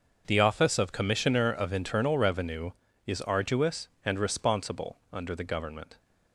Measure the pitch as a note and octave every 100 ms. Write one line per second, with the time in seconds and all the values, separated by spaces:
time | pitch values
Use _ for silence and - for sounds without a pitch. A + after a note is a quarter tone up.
0 | _ _ - G#2 G#2+ - D#3+ - F#2+ -
1 | G2+ A2 C#3 B2 A#2 - F#2+ F#2+ F2+ A2
2 | C3 D3+ G2+ F2 E2+ D#2+ E2+ - _ _
3 | - F#2+ - G2 G2 B2+ D#3+ - - _
4 | G#2+ G2 G2+ - A#2 G#2+ - - - -
5 | _ F#2+ F2 E2+ E2+ E2 D#2+ D#2 - -
6 | _ _ _